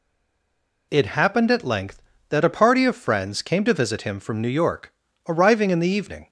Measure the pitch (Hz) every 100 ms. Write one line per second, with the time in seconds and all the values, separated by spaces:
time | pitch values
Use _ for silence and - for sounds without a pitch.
0 | _ _ _ _ _ _ _ _ _ 151
1 | 104 - 180 233 226 240 131 104 98 -
2 | _ _ _ 151 165 - 220 254 254 -
3 | - 104 95 101 - 180 214 180 113 107
4 | 107 101 - 110 117 139 160 - - _
5 | _ _ - 165 190 226 202 175 175 202
6 | - 78 -